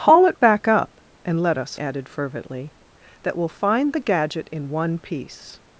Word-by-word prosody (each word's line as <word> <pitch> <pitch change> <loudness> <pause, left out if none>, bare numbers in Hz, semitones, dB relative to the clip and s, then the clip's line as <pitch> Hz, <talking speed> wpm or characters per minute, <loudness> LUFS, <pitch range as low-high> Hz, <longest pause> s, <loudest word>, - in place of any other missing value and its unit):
"Haul 335 +4 +10
it 365 - +2
back 220 -3 +5
up. 220 -1 +2 0.2
And 170 -1 -1
let 165 -5 +1
us 130 - -7
added 135 -2 -6
fervently, 140 -1 -8 0.5
"that - - -4
we'll 170 -1 -1
find 225 - 0
the 315 - -2
gadget 160 - -1
in 145 -3 -8
one 165 +2 -2
piece." - - -11
165 Hz, 175 wpm, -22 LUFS, 145-215 Hz, 0.5 s, Haul